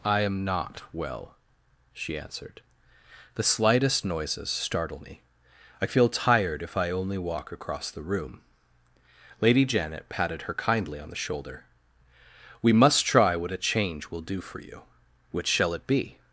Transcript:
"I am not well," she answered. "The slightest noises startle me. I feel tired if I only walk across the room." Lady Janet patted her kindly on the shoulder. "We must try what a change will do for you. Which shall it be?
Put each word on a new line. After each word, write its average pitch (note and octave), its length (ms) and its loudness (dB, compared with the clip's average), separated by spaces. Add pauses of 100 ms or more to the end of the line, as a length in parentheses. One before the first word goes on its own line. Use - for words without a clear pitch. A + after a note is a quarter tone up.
"I G#2 180 2
am G2 240 0
not F#2 380 -4 (100)
well," C#2 420 -8 (580)
she - 240 -8
answered. - 440 -14 (760)
"The A2 80 -4
slightest B2 600 2
noises E2 460 -4
startle - 540 -4
me. - 220 -18 (580)
I G2 60 0
feel A#2+ 220 4
tired F#2+ 540 2
if - 140 -6
I F2 140 0
only F#2+ 260 -2
walk E2+ 340 -4
across - 400 -8
the D#2 120 -12
room." D#2 400 -4 (960)
Lady B2 240 6
Janet E2 440 -2
patted E2 340 -2
her - 100 -6
kindly G2 460 -2
on D2+ 100 -12
the D2+ 60 -12
shoulder. C#2 500 -8 (960)
"We A#2 120 6
must B2+ 320 8
try G2 300 6
what E2+ 160 -2
a F#2 60 -4
change F2+ 520 -2
will E2+ 120 -8
do F2+ 200 -6
for - 200 -12
you. - 220 -16 (480)
Which F2 160 -2
shall E2+ 260 2
it E2 140 -8
be? C3 320 0 (140)